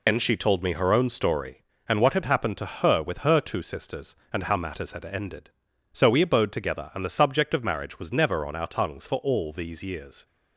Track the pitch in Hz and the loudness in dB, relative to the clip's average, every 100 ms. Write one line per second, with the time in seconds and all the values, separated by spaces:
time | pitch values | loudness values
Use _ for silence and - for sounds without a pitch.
0 | - 110 - 107 107 95 90 82 92 110 | 2 2 0 2 2 2 2 2 4 4
1 | 127 - 92 76 65 - _ _ - 107 | 2 0 0 0 -4 -14 _ _ -2 4
2 | 123 190 165 135 117 98 101 - 165 92 | 4 4 0 0 0 -4 -8 2 4 4
3 | 78 90 143 160 - 95 - 87 - 78 | 0 -2 2 2 2 -6 -6 -10 -8 -12
4 | - - _ 101 90 98 80 76 90 85 | -12 -18 _ -6 0 0 0 -8 -8 -8
5 | 87 98 98 76 - _ _ _ _ - | -8 -6 -6 -10 -16 _ _ _ _ 4
6 | 127 127 175 120 104 - 90 78 73 95 | 4 6 4 2 2 -2 -4 -6 -8 -6
7 | 92 - 147 135 151 147 110 78 71 - | -4 2 2 2 0 -2 -2 -4 -6 -10
8 | 85 127 147 85 73 80 82 - 90 71 | -4 0 2 0 -2 -4 -4 -2 -2 -4
9 | - 135 139 120 78 78 82 82 95 87 | -6 -4 0 0 -2 -6 -8 -8 -8 -8
10 | 71 - - _ _ | -10 -16 -18 _ _